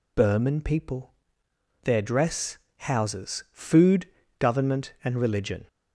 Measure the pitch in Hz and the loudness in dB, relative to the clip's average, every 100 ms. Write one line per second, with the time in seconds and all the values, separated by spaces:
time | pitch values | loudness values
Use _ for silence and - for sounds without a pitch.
0 | _ - 104 104 127 151 147 156 - 127 | _ 2 2 4 0 -2 -2 -4 -4 -12
1 | - _ _ _ _ _ _ _ - 113 | -12 _ _ _ _ _ _ _ 0 0
2 | 104 123 165 - - - _ _ - 123 | 2 0 0 -2 -10 -12 _ _ -4 -2
3 | 107 98 - - - - - 160 180 190 | -2 -6 -10 -12 -14 -20 2 6 6 4
4 | - _ _ _ 123 123 135 135 135 _ | -2 _ _ _ 0 0 -2 -4 -6 _
5 | 123 123 120 104 101 90 92 _ _ | -6 -2 0 -2 -4 -10 -12 _ _